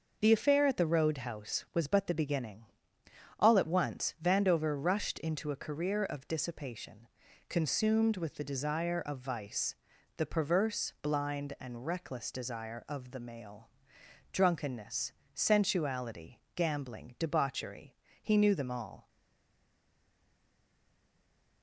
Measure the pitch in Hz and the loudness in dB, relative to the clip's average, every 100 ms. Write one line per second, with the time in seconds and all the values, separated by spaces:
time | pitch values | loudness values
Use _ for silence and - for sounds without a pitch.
0 | _ _ 214 220 - 285 285 254 160 165 | _ _ 4 6 6 6 4 2 2 4
1 | 156 147 120 107 104 - - 170 143 202 | 2 0 -6 -8 -6 -8 -2 -2 2 2
2 | - 156 143 143 117 101 113 _ _ _ | 2 -2 0 -2 -4 -12 -20 _ _ _
3 | - - - - 226 220 160 180 127 - | -20 -20 -20 4 6 6 4 2 0 -2
4 | - - 160 196 190 165 156 143 151 202 | -8 -2 2 4 4 4 2 0 0 0
5 | - - 160 156 147 139 - 147 180 208 | -2 -4 -4 -2 -4 -4 -6 -4 -2 -2
6 | 214 143 - 156 - - 139 117 - 104 | -2 -6 -4 -4 -4 -6 -8 -8 -12 -16
7 | 117 _ - - _ 170 156 - 214 220 | -20 _ -20 -20 _ 0 0 2 4 4
8 | 220 208 165 - 135 135 147 156 170 175 | 4 2 -4 -4 -4 -2 -2 0 0 -2
9 | - 135 127 120 101 - - - _ _ | -4 -6 -4 -6 -6 -6 -6 -8 _ _
10 | _ - 151 170 143 175 220 - - _ | _ -6 -2 0 2 2 2 -2 -8 _
11 | 147 147 143 143 143 - 131 120 131 175 | 0 0 0 -2 -4 -8 -8 -6 -4 -4
12 | - 123 - 135 120 117 113 117 - 143 | -4 -8 -6 -6 -6 -6 -6 -8 -6 -8
13 | 127 127 120 117 107 104 - _ _ - | -6 -10 -8 -10 -12 -16 -18 _ _ -20
14 | - - _ - 185 170 143 120 104 - | -20 -20 _ 2 2 2 -4 -6 -8 -8
15 | - _ _ - - 208 202 180 147 127 | -8 _ _ -6 2 4 4 0 -2 -2
16 | 123 98 80 - _ - 165 147 127 104 | -6 -8 -14 -18 _ -2 -2 -2 -6 -10
17 | 95 - 160 160 135 - 101 101 - _ | -12 -6 0 0 0 -4 -10 -12 -16 _
18 | _ _ - 214 208 175 127 123 101 90 | _ _ 2 4 6 4 0 -4 -6 -12
19 | _ _ _ _ _ _ _ _ _ _ | _ _ _ _ _ _ _ _ _ _
20 | _ _ _ _ _ _ _ _ _ _ | _ _ _ _ _ _ _ _ _ _
21 | _ _ _ _ _ _ | _ _ _ _ _ _